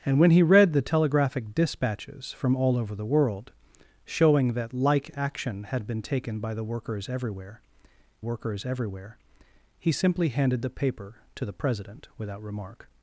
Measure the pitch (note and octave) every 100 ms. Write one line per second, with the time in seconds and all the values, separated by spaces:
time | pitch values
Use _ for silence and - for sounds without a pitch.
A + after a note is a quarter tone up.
0 | - C3+ E3+ E3+ D#3+ G3 G3 D3 - D#3+
1 | D#3 C#3+ C#3 C3+ A2 G#2 E3 - A#2+ G#2
2 | - - - - B2+ C3 C3 B2 G#2+ G#2
3 | G#2+ D3+ C3 G2 - _ _ - - _
4 | - - D#3+ D3 B2 A#2 A#2 B2+ C3+ D3
5 | - - C#3+ - - G2 G#2+ B2+ G#2+ A2+
6 | - C3 A#2+ A2 A2 A2 A2 A#2 - G#2
7 | G2 B2+ B2 F#2+ F#2+ G#2+ _ _ _ _
8 | _ _ A2+ A#2 A#2 G2+ B2+ B2+ A2 F#2+
9 | G2+ - _ _ - _ _ _ E3+ -
10 | F#3 F3 E3 A#2+ C3+ B2 B2 - C#3 B2
11 | G2+ - _ - G#2+ F#2+ C#3 G#2 G2 G#2+
12 | - - G#2 G2+ G#2+ G#2 F#2+ A2 - _